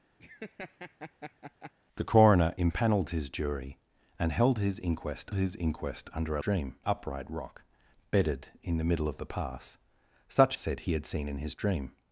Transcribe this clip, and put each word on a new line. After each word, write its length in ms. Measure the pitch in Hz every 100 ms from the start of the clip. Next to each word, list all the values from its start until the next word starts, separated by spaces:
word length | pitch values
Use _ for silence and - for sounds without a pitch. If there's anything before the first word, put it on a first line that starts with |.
| _ _ - - - - - _ 180 _ 156 _ 151 _ 135 _ 143 _ _ -
The 80 |
coroner 500 | - 110 110 92 82 -
impaneled 540 | 87 - 113 104 85
his 180 | 85 69
jury, 480 | - 73 71 67 - _ _ _ _
and 120 | 82
held 280 | 78 123 110
his 200 | 101 95
inquest 520 | 90 80 78 73 -
his 200 | 98 95
inquest 540 | 87 82 78 73 69 -
under 240 | 82 80 73
a 80 |
dream 380 | 101 98 69 - -
upright 420 | 101 - 69 65
rock, 340 | 78 64 - _ _ _ _ _
bedded 360 | 101 80 67 - -
in 160 | 92 82
the 60 |
middle 240 | 82 82 76
of 100 | 71
the 80 | 73
pass, 520 | - 71 64 - - _ _ _ _ _
such 280 | - 131
said 260 | - - 69
he 120 | -
had 120 | 78
seen 240 | 76 80 73
in 80 | 71
his 180 | 76
dream. 380 | - 104 85 67 _ _